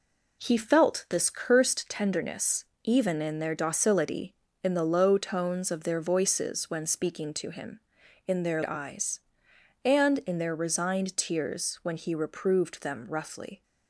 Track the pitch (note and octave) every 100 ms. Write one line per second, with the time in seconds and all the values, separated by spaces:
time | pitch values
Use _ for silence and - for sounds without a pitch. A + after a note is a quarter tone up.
0 | _ _ _ _ - A#3 - C#4+ - -
1 | - F3 - - - B3 B3+ - - -
2 | G3+ F#3 - - - - - _ - B3+
3 | A3 D#3 D#3 D#3 D#3+ D#3+ D#3+ E3 A3 G3
4 | D3 - F#3 _ _ _ F#3+ F3 D#3+ E3+
5 | F#3+ G3 - F#3+ F3+ F3+ F#3 D#3+ E3+ E3
6 | E3 F#3 F#3+ - - - - D#3+ D#3+ -
7 | F3+ E3+ D#3 D3+ - E3 A2+ - _ _
8 | - _ - F3+ E3+ D#3+ D#3 D3+ C#3 -
9 | - - _ _ _ _ _ _ B3 C#4+
10 | C#4+ C#4 - E3+ E3 D#3+ E3 D#3+ F3+ F#3+
11 | F#3 - - E3 C#3+ - - - F3 D#3+
12 | - D#3+ D#3 - G3 F#3 E3+ - D3 B2+
13 | F#3 D#3 D#3 - - G3 _ _